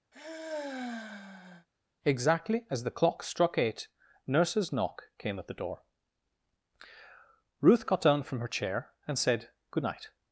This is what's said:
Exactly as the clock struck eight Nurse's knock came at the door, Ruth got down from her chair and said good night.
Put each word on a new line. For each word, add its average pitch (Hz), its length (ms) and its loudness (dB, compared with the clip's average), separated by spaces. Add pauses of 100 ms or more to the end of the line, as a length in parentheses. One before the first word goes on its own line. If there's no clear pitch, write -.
(2000)
Exactly 156 680 0
as 120 120 -2
the 131 80 -4
clock - 320 0
struck - 340 2
eight 117 300 -2 (400)
Nurse's 175 460 2
knock 101 300 -2 (160)
came 98 200 -4
at - 80 -12
the - 60 -10
door, 90 300 -6 (1800)
Ruth 208 240 8
got 185 160 0
down 147 220 4
from 131 160 -6
her 117 80 -4
chair 104 440 -4 (160)
and 135 120 -2
said 117 300 0 (200)
good 147 160 -2
night. 98 280 -6 (220)